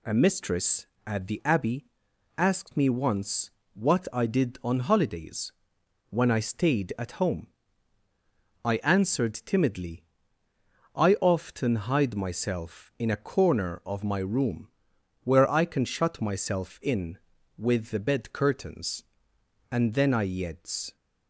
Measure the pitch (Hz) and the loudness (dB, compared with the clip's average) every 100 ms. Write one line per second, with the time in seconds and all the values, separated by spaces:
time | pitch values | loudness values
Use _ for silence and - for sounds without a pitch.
0 | - 110 180 - - 87 - - - _ | 0 4 4 2 -4 -4 -2 -6 -10 _
1 | - 104 95 107 - 160 113 127 _ _ | -6 -6 -4 -4 2 2 2 -4 _ _
2 | _ _ _ - 185 185 - - 139 123 | _ _ _ -2 0 0 -6 0 2 2
3 | 135 101 104 - - _ _ - 120 180 | 0 0 -4 -8 -10 _ _ -2 2 2
4 | - 123 117 123 127 - 120 127 127 214 | 0 -2 0 0 -2 -4 -2 -2 2 2
5 | 160 87 80 - - _ _ _ _ _ | 2 -4 -10 -12 -14 _ _ _ _ _
6 | _ 107 123 110 - - 170 117 92 - | _ 0 2 2 -2 0 0 0 -4 -8
7 | 120 - 185 87 - _ _ _ _ _ | -10 -2 -2 -2 -8 _ _ _ _ _
8 | _ _ _ _ _ _ 117 113 139 190 | _ _ _ _ _ _ -2 0 2 2
9 | 190 - 117 110 - 190 143 101 87 80 | 2 0 -2 -2 -2 2 2 0 -10 -10
10 | _ _ _ _ _ _ _ _ _ - | _ _ _ _ _ _ _ _ _ 2
11 | 165 208 180 165 - - 123 113 101 143 | 4 6 4 4 0 -2 0 0 0 2
12 | 135 104 95 87 - 90 85 - - _ | 2 0 -4 -4 -4 -4 -6 -14 -20 _
13 | 113 104 - - 190 123 90 87 92 101 | -2 -2 -2 2 4 4 0 -4 -6 -4
14 | 104 98 95 120 131 82 - _ _ _ | -2 -2 0 0 0 -2 -12 _ _ _
15 | _ _ - 131 135 151 170 - 120 - | _ _ 4 6 6 4 2 0 -2 0
16 | 165 - 107 98 - 98 90 - 139 113 | -2 0 -4 -2 -2 -4 -4 -6 -2 -2
17 | 85 98 _ _ _ - 113 120 110 107 | -4 -10 _ _ _ -4 0 0 0 -4
18 | 107 139 - - 143 127 80 80 - - | -2 -2 -4 -2 0 0 -8 -10 -10 -10
19 | _ _ _ _ _ _ _ 120 117 117 | _ _ _ _ _ _ _ 0 0 2
20 | 139 120 98 92 87 80 - - - _ | 2 2 -2 -4 -6 -8 -12 -10 -12 _
21 | _ _ | _ _